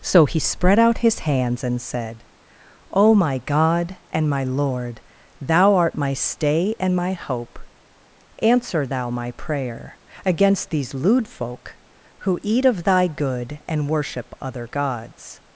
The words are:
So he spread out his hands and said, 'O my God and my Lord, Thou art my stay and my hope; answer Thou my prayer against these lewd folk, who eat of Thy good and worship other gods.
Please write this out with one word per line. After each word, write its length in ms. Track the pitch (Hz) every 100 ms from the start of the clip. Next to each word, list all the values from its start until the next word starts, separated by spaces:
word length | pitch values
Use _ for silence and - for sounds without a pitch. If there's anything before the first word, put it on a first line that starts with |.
So 240 | - 180
he 140 | 151 160
spread 400 | - - 185 208
out 200 | 233 233
his 200 | 233 -
hands 440 | 160 135 123 120
and 160 | 123 123
said, 440 | - 123 113 117 - _ _ _ - - -
'O 220 | 190 214
my 220 | 214 160 135
God 580 | - 147 160 170 170 190 _
and 180 | 160 151
my 140 | 139
Lord, 580 | 131 135 143 127 123 113 - _ _ _
Thou 340 | 131 160 196
art 200 | 196 170
my 180 | - 139
stay 640 | 135 - - 147 156 190 220
and 160 | 185
my 180 | 180 180
hope; 460 | 190 - 123 120 - - _ _ _ _ _ _ -
answer 460 | 220 247 - 165 131
Thou 240 | 131 123
my 200 | 120 120
prayer 680 | - - 143 127 117 - - _ -
against 460 | 190 165 196 196 -
these 220 | 156 131
lewd 340 | 135 170 254 214
folk, 500 | - 123 123 - - _ _ _ _
who 200 | 196 180
eat 240 | 202 233
of 180 | 262 196
Thy 220 | 170 185
good 540 | 180 147 139 127 120 147 -
and 220 | 151 147
worship 460 | 156 143 127 - -
other 240 | 135 120
gods. 760 | 117 143 143 120 113 - - - _